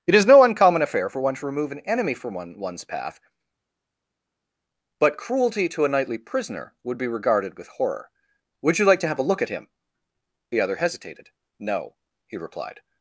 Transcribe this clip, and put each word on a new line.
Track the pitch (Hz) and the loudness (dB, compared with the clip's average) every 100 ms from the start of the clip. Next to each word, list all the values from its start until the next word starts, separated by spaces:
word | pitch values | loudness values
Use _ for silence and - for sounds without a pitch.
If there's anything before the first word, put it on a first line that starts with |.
| - | 4
It | |
is | 202 | 4
no | 202 277 | 8 8
uncommon | 247 208 185 170 | 8 6 4 6
affair | 147 101 95 | 0 0 -2
for | 135 | -2
one | 131 | -2
to | 135 | -2
remove | 143 139 151 | -6 -6 -6
an | 139 | -8
enemy | - 233 190 | -4 -2 -2
from | 123 123 | -4 -6
one | 92 87 87 | -8 -10 -8
one's | 95 87 | -8 -8
path; | - 78 67 - _ _ _ _ _ _ _ _ _ _ _ _ _ _ _ _ _ _ | -8 -8 -8 -12 _ _ _ _ _ _ _ _ _ _ _ _ _ _ _ _ _ _
but | 151 - | 0 0
cruelty | - 262 240 214 175 | -4 0 0 0 -4
to | - | 0
a | 147 | 0
knightly | 139 135 113 | 0 -2 -6
prisoner | - 262 220 90 62 _ | -6 -6 -6 -10 -12 _
would | 120 123 | -10 -6
be | 127 | -6
regarded | 113 117 104 95 87 | -2 0 0 0 -12
with | - | -18
horror. | - 120 62 - _ _ _ _ _ | -6 -4 -4 -12 _ _ _ _ _
Would | 143 175 | -2 2
you | |
like | 196 185 | 4 2
to | 156 | 0
have | 151 | -2
a | |
look | 143 190 | -2 -2
at | 107 | -4
him?" | 90 - _ _ _ _ _ _ _ _ | -6 -12 _ _ _ _ _ _ _ _
The | 113 | -2
other | 95 98 | -2 -2
hesitated. | 170 - 87 73 - _ _ _ | -4 -6 -16 -18 -20 _ _ _
"No," | 104 98 64 _ _ _ _ | -6 -6 -8 _ _ _ _
he | 98 | -14
replied. | 82 - - - _ _ | -12 -10 -12 -14 _ _